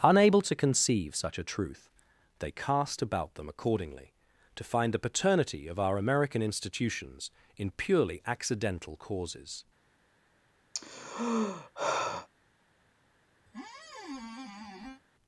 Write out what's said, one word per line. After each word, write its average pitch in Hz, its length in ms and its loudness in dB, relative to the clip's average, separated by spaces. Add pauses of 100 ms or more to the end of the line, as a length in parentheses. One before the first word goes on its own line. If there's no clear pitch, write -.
Unable 202 380 8
to - 140 -2
conceive 110 600 2
such - 220 -4
a 87 60 -6
truth, - 480 -6 (480)
they 76 120 -6
cast 143 520 0
about 98 320 -4
them 76 120 -10
accordingly 76 640 -2 (420)
to - 80 -10
find 117 320 2
the - 100 -4
paternity 139 640 2
of 85 100 -6
our 98 180 2
American 131 460 2
institutions 104 880 -4 (260)
in 98 140 -4
purely 107 560 2
accidental 104 720 -2
causes. - 720 -8 (4000)